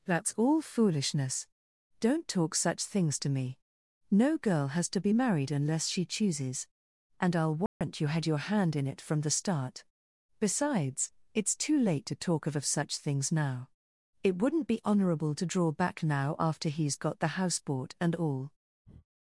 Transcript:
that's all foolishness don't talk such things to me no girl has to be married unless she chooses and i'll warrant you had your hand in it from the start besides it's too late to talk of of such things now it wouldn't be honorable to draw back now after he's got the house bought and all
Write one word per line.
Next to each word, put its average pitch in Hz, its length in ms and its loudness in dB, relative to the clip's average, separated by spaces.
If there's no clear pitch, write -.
that's 175 280 0
all 285 280 4
foolishness 151 840 0
don't 285 280 0
talk 165 280 0
such - 280 0
things 170 360 0
to 147 100 -2
me 131 300 -2
no 262 280 4
girl 156 320 0
has 170 200 -2
to 196 120 -2
be 202 120 2
married 202 400 2
unless 151 380 0
she 180 160 -2
chooses 143 640 -2
and 180 140 2
i'll 160 200 2
warrant 165 460 -6
you 156 60 2
had 156 200 0
your 156 120 2
hand 175 380 0
in 139 100 0
it 135 140 -6
from 151 220 -2
the 151 80 -2
start 139 540 -2
besides 208 760 -2
it's - 220 -2
too 302 240 2
late 180 260 2
to - 100 -6
talk 165 300 0
of 151 80 0
of 143 100 -2
such - 320 -2
things 139 360 -2
now 135 380 -2
it 185 180 2
wouldn't 285 280 2
be 226 160 0
honorable 175 500 2
to 180 120 -4
draw 170 280 2
back - 320 -2
now 143 360 0
after 160 280 0
he's 147 300 -2
got - 220 -4
the 156 160 -2
house 180 240 -2
bought 131 400 -6
and 170 160 2
all 143 360 -4